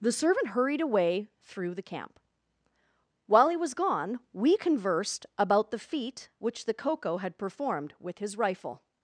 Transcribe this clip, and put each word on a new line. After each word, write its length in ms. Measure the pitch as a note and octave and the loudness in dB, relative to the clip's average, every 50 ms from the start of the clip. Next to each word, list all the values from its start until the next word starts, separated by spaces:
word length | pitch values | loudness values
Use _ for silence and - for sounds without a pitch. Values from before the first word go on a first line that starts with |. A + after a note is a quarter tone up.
The 100 | G#3 A#3 | 2 0
servant 380 | - - D4+ E4 F#4+ B4 B4 A#3 | 0 2 2 2 4 2 0 0
hurried 320 | F#3+ B3 B3+ C4+ D4 D4 | 0 0 0 2 0 0
away 480 | E4 C#4+ A3 G3+ F3 E3+ F3+ G3 G#3 - _ _ _ | 0 2 2 4 4 4 2 0 -4 -8 _ _ _
through 320 | - - G3 F3+ F3 F3+ | -16 -8 -6 -6 -6 -6
the 80 | F#3+ F#3 | -8 -10
camp. 360 | - F3 C#3 F2 - _ _ _ _ _ _ _ _ _ _ _ _ _ _ _ _ _ _ _ _ _ _ _ | -10 -10 -10 -10 -12 _ _ _ _ _ _ _ _ _ _ _ _ _ _ _ _ _ _ _ _ _ _ _
While 220 | - G#3 A3 C4+ D#4+ | 6 6 8 8 6
he 80 | F4 | 2
was 180 | D#4+ E4+ C#4+ | -2 -4 -4
gone, 460 | B3 - F#4 F#4+ A#3+ D#3 D3 F#3+ B3 A#3+ _ _ | -2 -2 0 0 0 -2 -2 -4 -6 -8 _ _
we 280 | - F3+ G#3+ D4+ F#4 | -6 0 4 4 4
conversed 680 | G#4+ - F#4 D#4 A#3+ F#3 G3 E3+ D#3+ G3 - - - - - _ - | 4 2 0 0 2 2 0 0 0 0 -4 -8 -10 -12 -12 _ -2
about 320 | G3+ F#3 G3+ G#3 G#3 _ | 2 4 4 2 2 _
the 80 | - G#3+ | -6 -10
feat 500 | - - - D4+ A3+ B3 - - - _ _ _ | -8 -8 -6 -6 -6 -6 -10 -12 -20 _ _ _
which 260 | G3 A#3 A#3 - - | -6 -6 -6 -4 -6
the 80 | - | -6
Coco 460 | A3 - - C#4+ D#4+ D4+ - F3+ E3 F#3 | -6 -4 -2 -4 -4 -2 -4 -4 -4 -4
had 180 | F#3+ F#3 - | -6 -8 -8
performed 560 | - G#3 F#3+ - - C#4+ C4+ G3 D3 C#3+ D#3+ - _ | -6 -8 -8 -8 -6 -4 -4 -4 -4 -6 -10 -14 _
with 180 | - F3+ F3 - | -12 -12 -10 -8
his 180 | G3+ G#3 G3 | -10 -8 -4
rifle. 460 | G#3 A#3 G3 F#3 - - C#3+ A2+ - _ _ _ _ | -2 -2 -2 -2 -4 -8 -12 -12 -12 _ _ _ _